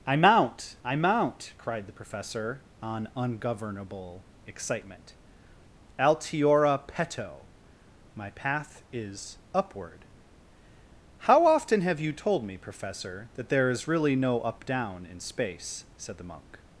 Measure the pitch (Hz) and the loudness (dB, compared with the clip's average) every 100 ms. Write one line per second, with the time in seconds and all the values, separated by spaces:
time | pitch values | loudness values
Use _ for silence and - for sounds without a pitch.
0 | - 143 180 220 131 - - - 123 143 | 2 6 8 8 4 -2 -16 -8 -2 2
1 | 175 226 156 - - - - 113 101 - | 4 4 0 -4 -18 -10 -6 -6 -8 -16
2 | - 104 - 117 110 135 - - 110 113 | -10 -10 -6 -6 -6 -8 -14 -12 -6 -4
3 | 110 - 123 113 120 110 107 101 98 101 | -4 -4 -4 -2 -4 -4 -6 -8 -10 -12
4 | 92 90 - - - - - 113 95 87 | -12 -16 -20 -20 -20 -12 -6 -6 -6 -20
5 | - - - - - - - - - - | -20 -20 -20 -20 -20 -20 -20 -20 -18 2
6 | 139 156 - 156 147 147 147 139 - - | 4 4 -2 2 6 6 6 2 -4 -6
7 | 165 - 98 67 - - - - - - | -4 -6 -10 -12 -18 -20 -20 -20 -20 -20
8 | - 107 101 - 139 147 147 - - 123 | -18 -12 -12 -6 -2 -2 -6 -18 -10 -8
9 | 104 98 - - - 185 196 101 82 - | -8 -10 -14 -18 -2 -2 -2 -10 -14 -16
10 | - - - - - - - - - - | -20 -20 -20 -20 -20 -20 -20 -20 -20 -20
11 | - - - 277 339 311 - 220 180 156 | -20 -4 6 8 8 4 2 0 2 0
12 | 156 147 214 185 107 92 - - 98 - | -2 -2 0 0 -2 -10 -14 -10 -10 -8
13 | 98 92 - - 127 139 127 120 - 165 | -10 -12 -12 -12 0 2 4 0 0 2
14 | 151 131 131 120 113 - - 127 110 90 | 2 2 2 2 -2 -6 -6 -4 -4 -8
15 | 87 90 - - 110 85 - - - - | -14 -12 -10 -4 -4 -6 -12 -14 -16 -16
16 | - 95 90 78 - - - - | -14 -12 -14 -16 -18 -20 -20 -20